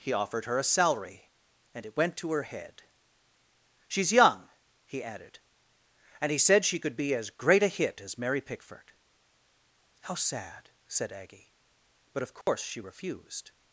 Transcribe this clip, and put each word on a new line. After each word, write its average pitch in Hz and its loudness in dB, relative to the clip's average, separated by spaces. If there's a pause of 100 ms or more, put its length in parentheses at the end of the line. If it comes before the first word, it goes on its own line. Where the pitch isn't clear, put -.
He 131 -2
offered 107 -2
her 120 -2
a 135 0
salary, 123 0 (460)
and 113 -12
it 110 -14
went 170 0
to 165 -6
her 151 0
head. 107 -12 (1040)
She's 196 0
young," 185 6 (340)
he 131 -10
added, 101 -14 (840)
"and 147 -2
he 147 0
said 196 6
she 180 0
could 135 -4
be 143 -2
as 113 -4
great 180 4
a 208 4
hit 156 -2
as 98 -12
Mary 127 -2
Pickford." - -14 (1080)
"How - -8
sad!" - -6 (160)
said - -4
Aggie. 98 -18 (600)
"But 131 -4
of - -10
course - -2
she - -10
refused?" - -12 (220)